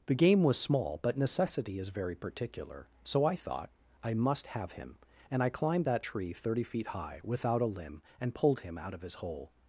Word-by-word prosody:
The 135 Hz, -, +2 dB
game 180 Hz, +6 st, +7 dB
was 130 Hz, -6 st, +8 dB
small, 135 Hz, -4 st, +4 dB
but 120 Hz, +2 st, -1 dB
necessity 135 Hz, -, +3 dB
is 95 Hz, +1 st, -6 dB
very 95 Hz, -3 st, -6 dB
particular; 90 Hz, -, -10 dB, 0.2 s
so 140 Hz, -, +4 dB
I 160 Hz, -, +2 dB
thought -, -, -8 dB, 0.3 s
I 115 Hz, -, -3 dB
must 135 Hz, +6 st, 0 dB
have -, -, -8 dB
him, -, -, -15 dB, 0.3 s
and 130 Hz, -1 st, 0 dB
I 125 Hz, -, +3 dB
climbed 160 Hz, +6 st, 0 dB
that 120 Hz, -4 st, 0 dB
tree 90 Hz, -6 st, -6 dB
thirty 115 Hz, +4 st, -3 dB
feet 115 Hz, -1 st, -6 dB
high, -, -, -9 dB
without 120 Hz, +1 st, -1 dB
a -, -, +3 dB
limb, 80 Hz, -8 st, -8 dB, 0.2 s
and 125 Hz, -1 st, -4 dB
pulled 140 Hz, -5 st, +3 dB
him 85 Hz, -3 st, -11 dB
out 95 Hz, +3 st, -9 dB
of 90 Hz, -, -12 dB
his 90 Hz, -2 st, -6 dB
hole. -, -, -10 dB
120 Hz, 210 wpm, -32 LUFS, 95-140 Hz, 0.3 s, was